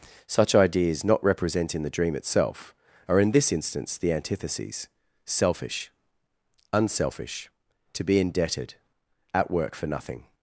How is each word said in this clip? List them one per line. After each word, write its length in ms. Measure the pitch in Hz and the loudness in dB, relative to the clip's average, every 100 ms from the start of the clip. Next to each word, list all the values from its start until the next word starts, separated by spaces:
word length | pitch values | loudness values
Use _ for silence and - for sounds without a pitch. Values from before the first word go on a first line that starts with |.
| - - - | -20 -20 -4
Such 280 | - 104 | 2 6
ideas 480 | 107 95 90 87 78 | 6 6 4 2 0
not 200 | 101 110 | 2 2
represent 520 | 98 92 87 90 82 | 2 2 0 0 -2
in 80 | 82 | -4
the 60 | 73 | -4
dream 260 | - 85 | -2 -2
itself 580 | 73 - 101 73 - - _ _ _ - | -2 -2 0 0 -4 -20 _ _ _ 0
are 100 | 92 | 4
in 120 | 104 | 4
this 200 | 135 139 | 4 2
instance 460 | 85 - - - - | -2 -4 -8 -8 -4
the 160 | 87 | -2
antitheses 760 | 78 - 98 80 - - - - _ _ _ | -2 -4 -6 -6 -8 -10 -12 -16 _ _ _
selfish, 680 | - - 95 85 62 - - _ _ _ _ _ _ _ _ | -8 0 0 0 -6 -10 -12 _ _ _ _ _ _ _ _
unselfish, 760 | 104 107 - 71 - 58 - - _ _ _ _ | 0 2 0 -4 -4 -10 -12 -14 _ _ _ _
to 120 | - | -6
be 140 | 87 98 | 2 4
indebted, 560 | 92 87 82 - 62 - _ _ _ _ _ | 4 0 -2 -4 -8 -14 _ _ _ _ _
at 160 | 92 - | -2 0
work 240 | 87 73 | 0 -2
for 120 | - 78 | -6 -6
nothing. 380 | 69 - 60 - _ | -6 -8 -14 -16 _